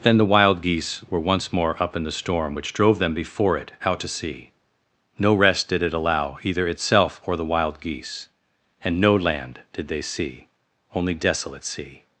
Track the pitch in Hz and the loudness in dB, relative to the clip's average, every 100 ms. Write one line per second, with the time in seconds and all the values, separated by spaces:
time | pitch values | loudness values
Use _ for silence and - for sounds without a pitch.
0 | 117 113 101 104 101 90 90 82 - - | 6 4 6 6 6 4 0 -2 -4 -10
1 | - 87 82 92 - 92 82 80 87 87 | -6 -4 0 -2 -2 -2 0 0 -4 -4
2 | 78 - - 87 78 71 - - 107 98 | -6 -6 -4 -2 -2 -6 -6 2 2 4
3 | 87 80 80 - 98 78 - - 92 87 | 0 -2 -6 0 0 0 -4 -4 -4 -2
4 | - - 82 64 - _ _ _ _ _ | -6 -8 -8 -10 -16 _ _ _ _ _
5 | _ - 101 104 98 90 - 87 87 82 | _ 0 2 6 4 4 -2 0 0 0
6 | 82 78 71 69 98 87 87 85 - 107 | 0 0 -2 -4 -4 -2 -2 -2 2 4
7 | 82 - - 85 80 82 80 76 85 69 | 4 -2 -6 -4 0 0 0 -4 -8 -8
8 | - - - _ _ _ _ _ 92 87 | -10 -14 -16 _ _ _ _ _ -4 2
9 | 104 104 87 73 64 64 _ - 76 78 | 4 4 2 -2 -8 -16 _ -12 -6 -6
10 | 76 - 76 64 _ _ _ _ _ 92 | -6 -6 -8 -8 _ _ _ _ _ -4
11 | 90 80 92 78 - 69 - - 69 65 | -2 0 -2 -2 -6 -12 -12 -12 -14 -18
12 | _ _ | _ _